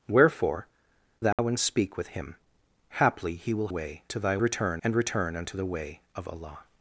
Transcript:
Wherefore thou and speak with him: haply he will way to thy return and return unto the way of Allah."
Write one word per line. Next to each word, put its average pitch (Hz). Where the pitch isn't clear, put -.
Wherefore 104
thou 113
and 120
speak -
with 87
him: 80
haply 90
he 113
will 107
way 80
to -
thy 98
return 98
and 113
return 95
unto 87
the 95
way 80
of 87
Allah." 80